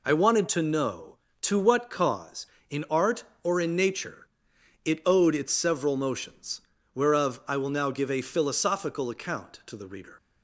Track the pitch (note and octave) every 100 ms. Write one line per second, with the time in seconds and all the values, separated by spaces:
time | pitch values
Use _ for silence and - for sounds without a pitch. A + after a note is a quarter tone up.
0 | - D#3 G#3 A3+ F3+ F3 D#3+ D#3 B2+ F#2
1 | - - _ _ - G3+ G3+ A#3+ - -
2 | D#3+ G2+ E2 - - _ _ D3 - D#3
3 | G3+ A#3+ - _ F3 F3 E3+ E3+ F#3+ F#3+
4 | - - - _ _ _ _ _ D#3+ D#3
5 | F3+ F#3 E3+ D3+ C#3 - E3+ D#3 C#3+ C3+
6 | C3+ B2+ - - - - _ _ _ B2+
7 | D3 D3 C#3+ B2 - C#3 C#3 C#3+ C#3+ C3
8 | C3+ C3+ B2 F3 C#3+ C3 - F#3+ C#3+ -
9 | B2 A#2 - C3+ - - - G#2+ F#2+ G2
10 | - - _ _